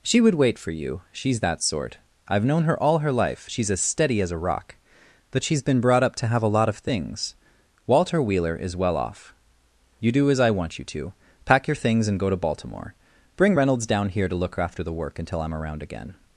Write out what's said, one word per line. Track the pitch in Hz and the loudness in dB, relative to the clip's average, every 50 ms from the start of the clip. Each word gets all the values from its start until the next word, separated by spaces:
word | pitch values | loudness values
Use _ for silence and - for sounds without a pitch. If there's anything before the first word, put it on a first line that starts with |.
| _ | _
"She | - - 240 | 2 4 6
would | 226 226 185 | 6 6 6
wait | 147 139 120 104 | 6 2 2 2
for | - - - | -2 -8 -8
you. | 82 80 73 65 67 - - _ | -8 -6 -6 -6 -6 -8 -12 _
She's | _ - - 131 127 107 | _ -6 -2 -2 -2 0
that | - 87 80 - | 0 -2 -2 -2
sort. | - - - 76 65 55 - - _ _ _ _ _ | -4 -4 -2 -4 -6 -6 -10 -18 _ _ _ _ _
I've | - 98 104 104 | -2 0 0 2
known | 131 151 170 160 | 2 2 2 2
her | 160 147 - | 0 0 0
all | - 147 165 160 | 2 2 2 2
her | 147 151 | 0 0
life. | 131 120 98 73 64 - - | 0 0 0 0 -2 -8 -12
She's | - - - 113 101 | -10 -6 -4 -2 -2
as | 98 87 | -2 -2
steady | - - - - 160 139 120 101 | -2 -4 0 0 0 2 2 0
as | 95 87 | 0 -2
a | 87 | -2
rock. | 80 85 90 80 - - - - _ _ _ _ _ - - _ _ _ _ | -4 -2 -2 -4 -4 -6 -14 -20 _ _ _ _ _ -20 -20 _ _ _ _
But | - 135 - | -4 -4 -2
she's | - 165 143 - | 0 -2 -2 0
been | 151 135 123 | 2 2 4
brought | 113 127 123 127 127 | 4 4 4 4 2
up | 117 - | 0 -2
to | - - | -2 -2
have | 110 117 120 110 | 0 0 2 2
a | 107 | 2
lot | 104 107 110 110 | 2 2 2 2
of | 101 | 0
things. | - _ - 139 95 71 53 107 - - - - _ _ _ _ _ _ _ _ _ _ | -4 _ -4 -4 -2 -4 -6 -8 -8 -10 -10 -10 _ _ _ _ _ _ _ _ _ _
Walter | - 123 151 180 - - 165 | 2 2 4 4 2 0 0
Wheeler | 135 107 98 92 85 82 82 | 0 2 0 0 0 0 -2
is | - - 92 87 | -4 -6 -6 -4
well | 90 92 90 85 | -2 0 0 0
off. | 73 60 58 - - - - _ _ _ _ _ _ _ _ _ _ _ _ _ _ | 0 -4 -4 -8 -14 -20 -20 _ _ _ _ _ _ _ _ _ _ _ _ _ _
You | 110 117 | -2 0
do | 120 139 143 143 | 2 2 2 2
as | 139 131 | 4 4
I | 123 113 | 4 2
want | 107 95 85 80 - - | 2 0 -2 -4 -6 -12
you | 67 | -14
to; | - - 78 67 87 - _ _ _ _ _ _ | -10 -10 -8 -8 -10 -12 _ _ _ _ _ _
pack | - 127 135 - | 4 4 4 4
your | - 151 | -2 -4
things | - - 120 113 113 110 | 0 0 2 2 2 2
and | 104 101 90 | 0 0 0
go | 98 95 | 0 0
to | 95 | 0
Baltimore. | 87 - 80 73 - - 62 50 - - - - _ _ _ _ _ _ _ _ | 0 0 -4 -4 -4 -8 -14 -12 -12 -14 -14 -16 _ _ _ _ _ _ _ _
Bring | - 185 208 190 | 2 4 4 4
Reynolds | 151 135 139 131 123 113 | 4 4 2 2 0 0
down | 110 113 101 101 98 | 0 0 0 0 0
here | 90 110 95 87 | 0 -2 -2 0
to | 92 | 0
look | 90 90 87 - - | -2 -2 -2 -2 -4
after | 87 85 - - 82 | -4 -4 -4 -8 -8
the | 82 | -6
work | 82 82 78 71 - - | -6 -6 -6 -8 -8 -10
until | 82 - 92 82 | -8 -6 -6 -4
I'm | 78 78 80 | -4 -4 -6
around | 78 78 78 78 76 | -6 -6 -8 -8 -10
again." | 73 - - 55 - - 92 _ _ _ _ | -10 -12 -12 -12 -12 -14 -16 _ _ _ _